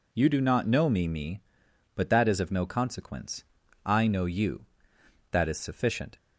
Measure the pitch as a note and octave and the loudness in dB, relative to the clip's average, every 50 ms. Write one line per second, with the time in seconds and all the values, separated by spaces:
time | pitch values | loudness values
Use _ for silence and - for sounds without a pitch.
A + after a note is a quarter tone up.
0 | _ _ _ A2+ C3 - C#3+ C#3 C3 C3 B2+ A#2+ - G#2+ A#2 C#3+ E3 D3+ A#2 F2+ | _ _ _ 2 2 2 4 2 2 2 2 2 2 2 2 2 4 2 2 0
1 | F2 E2 D#2+ D#2 C#2+ D#2 F#2 G#2+ _ _ _ _ _ _ _ _ _ _ _ - | 0 -2 -2 -4 -6 -6 -8 -10 _ _ _ _ _ _ _ _ _ _ _ -4
2 | F#2 - A2+ A#2 A#2+ A2 G2+ F#2 F2+ - G2 F#2+ F#2 F2+ - A#2+ B2+ B2 - - | 0 2 4 4 4 4 2 0 -2 -2 0 -2 -2 -2 -2 -4 -4 -4 -6 -12
3 | - - - B1+ - - - - _ _ _ _ _ _ _ _ _ - G#2 A2 | -14 -12 -14 -12 -12 -12 -14 -16 _ _ _ _ _ _ _ _ _ 0 2 2
4 | A2+ A2 G2+ F#2+ F2+ F2 F2 F#2+ G#2+ F2+ A#1+ - - _ _ _ _ _ _ _ | 2 2 2 0 -2 -2 -2 -2 -2 -2 -2 -6 -12 _ _ _ _ _ _ _
5 | _ - _ _ _ _ - F2 E2 D#2 D#2 - - - - - - A#2 - - | _ -20 _ _ _ _ 0 0 0 0 -2 -6 -8 -12 -8 -2 -2 -2 -2 -4
6 | C#2 - - _ _ _ _ | -10 -12 -14 _ _ _ _